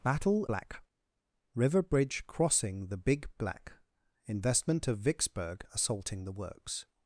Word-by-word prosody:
BATTLE 195 +11 +2
BLACK - - -5 0.7
RIVER 135 +11 +4
BRIDGE 140 -5 +1
CROSSING 110 - +2
THE 100 +1 -6
BIG 135 +11 0
BLACK - - -7 0.5
INVESTMENT 125 - +2
OF 115 -4 0
VICKSBURG 100 - -1
ASSAULTING 100 -3 -1
THE 95 - -8
WORKS. 100 +1 -7
125 Hz, 120 wpm, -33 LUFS, 100-150 Hz, 0.7 s, RIVER